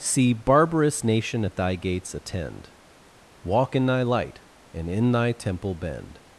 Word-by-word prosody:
See 125 -3 +4
barbarous 150 +6 +3
nation 110 0 0
at 95 - -6
thy 90 0 -1
gates 90 0 -5
attend, - - -9 0.7
Walk 130 +9 +1
in 130 -1 +3
thy 130 0 +2
light, 120 -2 -2 0.3
and 80 0 -9
in 115 +7 +1
thy 120 0 +2
temple 100 -4 -5
bend! 80 - -11
120 Hz, 150 wpm, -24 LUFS, 95-130 Hz, 0.7 s, See